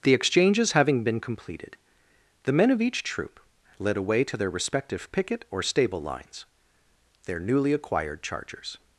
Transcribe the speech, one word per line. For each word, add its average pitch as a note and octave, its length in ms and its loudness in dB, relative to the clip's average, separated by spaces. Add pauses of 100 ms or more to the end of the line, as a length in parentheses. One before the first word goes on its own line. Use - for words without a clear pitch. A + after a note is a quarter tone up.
The C3 120 8
exchanges G3+ 560 4
having C#3+ 320 4
been A2+ 160 -2
completed, - 580 -10 (680)
the C3+ 100 0
men G3 180 6
of A#3 100 2
each B3 220 -2
troop - 360 -8 (380)
led G2+ 200 0
away G#2+ 260 2
to C3+ 140 -4
their G2+ 120 0
respective F2+ 640 -4
picket G#3 400 -4
or F#2+ 100 -4
stable F#2+ 400 0
lines C#2 440 -10 (800)
their F2 140 -6
newly C3+ 320 0
acquired D#2 520 -4
chargers. - 580 -12 (180)